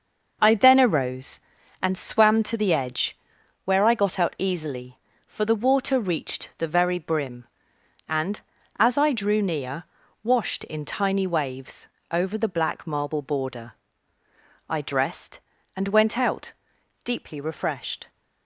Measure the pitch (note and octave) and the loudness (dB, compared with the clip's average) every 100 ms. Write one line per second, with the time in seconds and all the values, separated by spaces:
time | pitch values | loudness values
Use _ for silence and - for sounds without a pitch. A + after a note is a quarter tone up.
0 | _ _ _ _ G#3+ A3 C4 C4 B3 D#3 | _ _ _ _ 2 6 6 8 4 2
1 | B2+ B2+ - - _ _ _ _ F#3 F#3 | -2 -4 -6 -8 _ _ _ _ -2 -2
2 | - - G#3+ A3 G#3+ G#3+ G#3 D#3 B2+ - | -2 4 4 4 0 -2 0 0 -2 -4
3 | - - _ _ _ _ - F#3+ G#3+ A#3 | -6 -6 _ _ _ _ 0 2 4 4
4 | G3 - - - G3 F3+ D3+ B2+ B2+ - | 0 2 -2 0 -2 -2 -4 -6 -10 -18
5 | _ _ _ - G#3+ A3 B3 C4+ - C4 | _ _ _ -4 0 2 2 2 2 0
6 | F#3+ E3 - - - _ D#3+ F3 F3+ F3+ | 0 -2 -4 -8 -10 _ -2 0 0 -2
7 | - D#3 C3+ B2 B2 _ _ _ _ _ | -2 -2 -2 -10 -16 _ _ _ _ _
8 | - D#3 E3+ G3+ _ _ _ - A3+ C4 | -6 -4 -2 -6 _ _ _ 0 2 4
9 | D4+ A#3+ G3+ G#3+ G3 D#3 B2+ D3+ - _ | 0 0 0 0 0 -2 -4 -8 -10 _
10 | _ _ A3 B3 - - - D#3 D3 - | _ _ 0 0 0 -8 -6 -6 -6 -2
11 | G3 G3 F#3 E3 C#3 C3 C3 - - _ | 0 2 0 0 -2 -8 -10 -12 -12 _
12 | _ F3 F#3 G#3 G#3 E3+ D#3+ - - D3 | _ -2 0 -2 -2 0 0 -2 -6 -4
13 | C#3+ D3+ C#3 C#3+ C3 A#2+ A2+ _ _ _ | -2 -4 -2 -2 -2 -8 -14 _ _ _
14 | _ _ _ _ _ _ - D#3+ C#3+ C#3 | _ _ _ _ _ _ -6 -4 -2 0
15 | D3 - - - _ _ _ - G3 G#3+ | 0 -4 -12 -14 _ _ _ -6 2 4
16 | A3 A#3 A#3+ C3 - _ _ _ _ _ | 4 2 0 -2 -10 _ _ _ _ _
17 | - A#3+ - D3 D3+ D#3 F3 C3+ - - | -6 -6 -6 -6 -6 -4 -4 -4 -8 -10
18 | - _ _ _ | -12 _ _ _